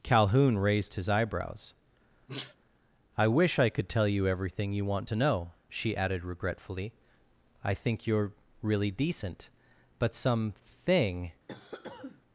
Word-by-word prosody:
Calhoun 115 +3 +6
raised 105 0 +1
his 100 -1 -4
eyebrows. 105 +1 -1 1.4
"I 110 - +5
wish 165 +7 +4
I 120 -5 +6
could 90 - -3
tell 105 +3 +2
you 100 -1 +1
everything 95 +2 -2
you 100 0 -2
want 100 -1 -2
to 110 - -3
know," 110 -10 +1 0.2
she 110 -2 -2
added 95 -2 -1
regretfully. 95 +3 -6 0.7
"I 100 - 0
think 115 +2 -3
you're... 105 -3 +1 0.3
really 105 -1 +1
decent. 110 - -3 0.5
But - - +1
some 115 -5 +1
thing..." 95 - 0
105 Hz, 125 wpm, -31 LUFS, 95-115 Hz, 1.4 s, Calhoun